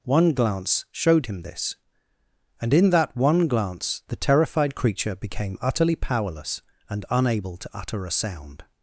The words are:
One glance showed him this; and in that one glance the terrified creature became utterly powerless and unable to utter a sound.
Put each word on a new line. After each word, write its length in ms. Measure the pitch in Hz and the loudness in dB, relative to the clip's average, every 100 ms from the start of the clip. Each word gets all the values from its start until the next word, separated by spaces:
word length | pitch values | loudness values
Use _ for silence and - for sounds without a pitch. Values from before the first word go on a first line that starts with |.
One 300 | 123 147 175 | 2 4 4
glance 520 | 127 113 98 92 - - | 4 0 0 -4 -4 -6
showed 360 | - 165 165 | -2 2 2
him 180 | 120 95 | 2 -8
this; 320 | 82 - - - _ _ _ _ _ _ _ _ | -10 -10 -10 -10 _ _ _ _ _ _ _ _
and 120 | 117 | 2
in 180 | 151 196 | 4 6
that 260 | 170 151 120 | 4 2 2
one 300 | 135 170 165 | 2 4 2
glance 560 | 120 98 90 - - - | 2 0 -6 -8 -10 -8
the 80 | |
terrified 600 | - - 143 160 - 147 | -4 2 4 4 0 -2
creature 400 | - 120 98 - | 0 -2 0 -6
became 440 | 95 101 - 101 98 | -6 -4 -2 -4 -2
utterly 340 | 127 - 165 | -4 0 0
powerless 680 | 165 - 123 101 78 - - _ _ _ | 0 -2 -2 -2 -6 -10 -12 _ _ _
and 160 | 104 95 | -8 -2
unable 460 | 123 127 110 95 87 | 0 2 0 -4 -10
to 120 | - | -12
utter 320 | 101 - 104 | -12 -8 -8
a 60 | 92 | -6
sound. 520 | - 107 82 73 73 - _ | -6 -6 -8 -12 -16 -20 _